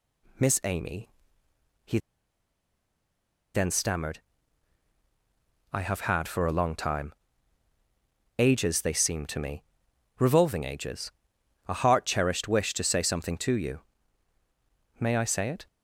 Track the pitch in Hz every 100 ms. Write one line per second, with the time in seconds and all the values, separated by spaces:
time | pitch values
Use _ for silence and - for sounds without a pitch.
0 | _ _ _ - 131 - - 87 - 98
1 | - _ _ _ _ _ _ _ - 113
2 | _ _ _ _ _ _ _ _ _ _
3 | _ _ _ _ _ 104 92 - - 90
4 | 78 - _ _ _ _ _ _ _ _
5 | _ _ _ _ _ _ _ 98 90 98
6 | - 85 80 - 82 80 85 80 80 76
7 | 76 - _ _ _ _ _ _ _ _
8 | _ _ _ - 127 127 90 80 85 78
9 | - 80 71 82 69 73 _ _ _ _
10 | _ _ 127 156 175 92 67 71 - -
11 | - _ _ _ _ _ - 92 127 127
12 | - - 90 90 - 110 - - 90 92
13 | 87 87 80 85 - 120 73 71 _ _
14 | _ _ _ _ _ _ _ _ _ _
15 | 117 117 117 - 104 170 - _